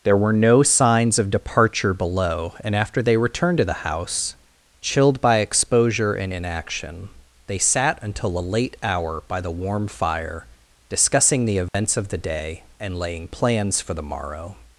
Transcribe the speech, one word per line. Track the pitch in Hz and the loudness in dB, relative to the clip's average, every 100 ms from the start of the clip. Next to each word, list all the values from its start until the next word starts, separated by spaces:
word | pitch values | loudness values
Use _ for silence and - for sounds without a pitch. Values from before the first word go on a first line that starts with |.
There | 104 101 | 4 4
were | 104 | 4
no | 110 113 123 | 4 6 6
signs | 143 - 123 113 117 113 | 6 4 6 4 4 2
of | 101 | 0
departure | 101 - - 113 - 101 | -2 0 2 2 2 -2
below, | 92 87 92 90 82 85 - | 0 -2 0 0 -2 -6 -8
and | 110 | -4
after | 104 107 - | -2 -2 0
they | 117 113 | 2 2
returned | 117 - 175 170 | 0 0 0 2
to | |
the | 95 - | 0 -2
house, | 78 80 87 - - - _ _ _ _ | -6 -6 -6 -6 -6 -10 _ _ _ _
chilled | - 143 139 131 | -2 4 4 4
by | 120 113 | 4 4
exposure | 104 - - 120 117 107 107 | 2 0 4 4 4 2 -2
and | 98 95 | -2 -4
inaction, | 90 87 82 - - 76 85 95 - - _ - | -6 -6 -6 -8 -10 -10 -14 -16 -18 -20 _ -8
they | 101 | -2
sat | - 135 139 170 | 0 2 0 -2
until | 107 98 107 87 | -8 -4 -4 -2
a | |
late | 90 107 127 - | -2 -2 -2 -4
hour | - 90 82 78 - | -4 -2 -4 -8 -6
by | 92 | -6
the | 90 | -6
warm | 85 92 104 104 | -6 -4 -2 -4
fire, | - 82 82 80 82 - - _ _ _ | -4 -2 -2 -6 -12 -14 -20 _ _ _
discussing | - - - - 135 | -2 2 2 2 2
the | 117 98 | 2 0
events | 90 98 107 | 0 -2 -2
of | - 101 | -2 -4
the | 90 | -6
day | 85 78 78 82 - - | -4 -6 -6 -10 -16 -12
and | 101 90 | -8 -6
laying | 87 85 82 | -6 -6 -10
plans | - 127 113 101 - | -2 0 0 0 -4
for | - | -4
the | 80 | -8
morrow. | 73 71 71 76 85 101 - | -6 -8 -8 -10 -12 -16 -20